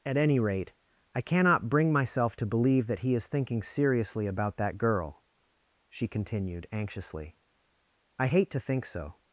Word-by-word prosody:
"At 135 Hz, 0 st, -1 dB
any 145 Hz, -2 st, +4 dB
rate, 95 Hz, -5 st, -1 dB, 0.4 s
I 125 Hz, -, 0 dB
cannot 175 Hz, -4 st, +4 dB
bring 155 Hz, +4 st, +4 dB
myself 125 Hz, -5 st, +1 dB
to 120 Hz, -, -3 dB
believe 120 Hz, +3 st, +3 dB
that -, -, -2 dB
he 130 Hz, +1 st, +1 dB
is 115 Hz, -, -2 dB
thinking 125 Hz, -6 st, -2 dB
seriously 115 Hz, -6 st, 0 dB
about 105 Hz, +1 st, -3 dB
that 100 Hz, -3 st, -2 dB
girl," 100 Hz, -9 st, -1 dB, 0.7 s
she -, -, -4 dB
continued, 95 Hz, -5 st, -5 dB
anxiously. 90 Hz, -7 st, -8 dB, 0.8 s
"I 130 Hz, -, +3 dB
hate 180 Hz, +8 st, +3 dB
to 135 Hz, -, -3 dB
think 130 Hz, -2 st, -3 dB
so!" -, -, -8 dB
115 Hz, 160 wpm, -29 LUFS, 100-135 Hz, 0.8 s, any